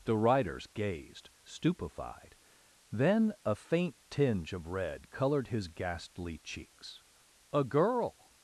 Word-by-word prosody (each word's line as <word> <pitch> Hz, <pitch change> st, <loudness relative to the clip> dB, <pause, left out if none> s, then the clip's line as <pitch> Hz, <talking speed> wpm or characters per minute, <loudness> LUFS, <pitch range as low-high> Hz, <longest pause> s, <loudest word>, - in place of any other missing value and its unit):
The 115 Hz, -2 st, +3 dB
riders 125 Hz, +5 st, +4 dB
gazed, 100 Hz, -6 st, -6 dB
stupefied. -, -, -4 dB, 0.6 s
Then 215 Hz, -, +5 dB
a 105 Hz, -, +2 dB
faint 165 Hz, +7 st, 0 dB
tinge 110 Hz, -, +1 dB
of 85 Hz, -3 st, -8 dB
red 95 Hz, +2 st, -5 dB
colored 135 Hz, -2 st, +1 dB
his 105 Hz, -7 st, -3 dB
ghastly 85 Hz, -1 st, -7 dB
cheeks. -, -, -12 dB, 0.5 s
"A 145 Hz, 0 st, +4 dB
girl! 205 Hz, -, +2 dB
115 Hz, 115 wpm, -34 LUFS, 95-145 Hz, 0.6 s, Then